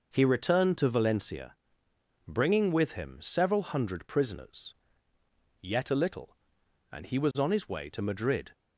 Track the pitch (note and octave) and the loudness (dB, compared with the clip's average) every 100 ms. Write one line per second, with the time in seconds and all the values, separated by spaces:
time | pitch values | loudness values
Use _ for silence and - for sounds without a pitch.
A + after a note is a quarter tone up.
0 | _ - C3 B2 - F3 F#3 F3 C3+ A#2 | _ 2 4 4 4 4 4 2 2 4
1 | A2 G#2+ - D2 B1+ _ _ _ _ _ | 2 2 -2 -6 -10 _ _ _ _ _
2 | _ _ - D#2+ D3 G#3+ G3+ D#3+ D#3 - | _ _ -6 0 2 2 2 2 0 -2
3 | C#2+ C2 - - F#3 G#3 - C#3+ A2+ F#2 | -10 -10 -4 0 2 2 0 -2 -2 -4
4 | - D3 B2+ D#2+ B1+ - - _ _ _ | -2 0 0 -4 -12 -12 -12 _ _ _
5 | _ _ _ _ _ _ F#2 A2+ - C#3 | _ _ _ _ _ _ -2 -2 0 0
6 | F3+ - - _ _ _ _ _ _ C#2+ | 0 -4 -14 _ _ _ _ _ _ -14
7 | G#2+ B2 D3 C3+ C#3+ G#3 - E2+ C#2+ - | -6 0 0 0 0 0 -2 -8 -6 -4
8 | G2+ G2 A#2 A2+ B1+ - _ | -4 -2 -2 -2 -6 -20 _